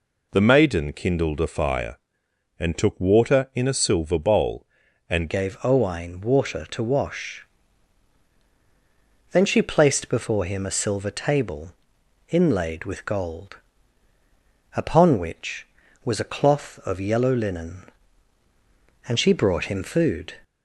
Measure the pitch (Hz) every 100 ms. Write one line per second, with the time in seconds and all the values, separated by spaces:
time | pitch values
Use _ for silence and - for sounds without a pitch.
0 | _ _ _ 98 107 139 156 95 73 -
1 | 95 87 80 78 78 - 73 64 58 64
2 | _ _ _ _ _ _ 85 82 104 -
3 | 92 107 123 139 131 123 127 131 - 92
4 | 78 85 92 104 64 57 _ _ _ _
5 | _ 85 80 98 95 - 123 131 98 85
6 | 87 90 107 135 - 80 73 - 113 139
7 | 82 - - - - _ _ _ _ _
8 | _ _ _ _ _ _ _ _ _ _
9 | _ _ _ 180 196 233 202 - 147 -
10 | - 123 - 107 87 98 95 - 110 101
11 | 101 - - 147 104 76 85 _ _ _
12 | _ _ _ 170 175 98 82 80 98 90
13 | - 101 85 82 98 - _ _ _ _
14 | _ _ _ _ _ _ _ - - 156
15 | 175 113 85 - - - - _ _ _
16 | 127 104 - - 143 143 - - - 92
17 | 98 113 127 127 107 87 82 92 - _
18 | _ _ _ _ _ _ _ _ _ _
19 | - 117 190 196 104 85 - 98 - 170
20 | 160 82 85 - _ _